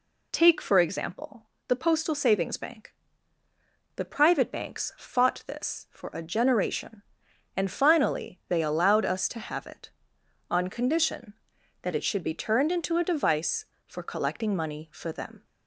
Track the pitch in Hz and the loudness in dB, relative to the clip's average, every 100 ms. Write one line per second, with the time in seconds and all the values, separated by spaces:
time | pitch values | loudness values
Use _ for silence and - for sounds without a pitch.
0 | _ _ _ - 339 330 - 190 170 - | _ _ _ 4 4 4 4 4 4 0
1 | - - - 226 _ _ - 247 330 320 | -6 -8 -12 -14 _ _ -2 0 2 0
2 | - 294 254 208 160 196 - 220 - _ | 0 0 2 4 2 -4 -8 -12 -20 _
3 | _ _ _ _ _ _ _ _ _ - | _ _ _ _ _ _ _ _ _ -8
4 | 180 - 311 330 233 120 87 - - - | -8 2 4 4 0 -2 -8 -8 -10 -10
5 | - - 254 - - - - - - - | -4 2 2 0 -10 -8 -8 -10 -16 -12
6 | - 165 165 214 254 233 170 - - 202 | -8 -8 -4 0 2 2 0 -4 -10 -16
7 | _ _ _ _ _ - 196 - 277 330 | _ _ _ _ _ -4 -4 2 4 4
8 | 208 139 - - _ 170 156 156 180 214 | 2 0 -8 -14 _ -2 0 2 4 4
9 | 202 185 - 226 - 135 - - - _ | 2 -2 -4 -6 -6 -8 -8 -16 -20 _
10 | _ _ _ _ _ 180 185 - 247 320 | _ _ _ _ _ 0 0 -2 0 2
11 | - - - - _ _ _ _ 180 156 | 0 -4 -12 -20 _ _ _ _ -4 -2
12 | - 196 165 160 - 226 302 349 - 339 | -2 -2 -2 -6 0 2 2 0 0 0
13 | 349 320 180 156 - - - _ _ - | 0 2 2 0 -2 -8 -12 _ _ -10
14 | - 165 139 - 214 190 156 151 156 - | -8 -2 -2 -2 -2 0 -2 -6 -10 -8
15 | 170 - - - _ _ | -8 -6 -10 -12 _ _